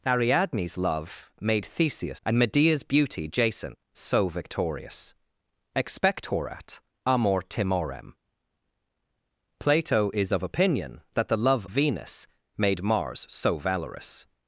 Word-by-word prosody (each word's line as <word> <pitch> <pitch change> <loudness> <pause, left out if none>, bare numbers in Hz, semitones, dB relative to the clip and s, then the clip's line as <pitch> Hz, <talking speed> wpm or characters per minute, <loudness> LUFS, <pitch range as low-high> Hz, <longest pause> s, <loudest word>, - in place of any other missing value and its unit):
Ariadne's 120 - +2
love 80 -3 -4
made 110 0 +1
Theseus 160 -4 -1
and 115 +2 +2
Medea's 145 +5 +5
beauty 140 - +1
Jason 115 +6 0 0.2
so 95 - +2
victorious; 90 0 -3 0.6
expectorat - - -1 0.2
amor 110 -8 +3
timorem. 95 -3 -3 1.4
Plato 145 -9 +3
is 100 -3 0
of - - +1
opinion 150 - 0
that - - 0
the 110 0 +1
love 130 -5 +3
Venus 140 +6 0 0.3
made 100 -3 +2
Mars 105 +2 -1
so - - +1
valorous. 90 +2 -2
110 Hz, 105 wpm, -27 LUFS, 95-130 Hz, 1.4 s, Medea's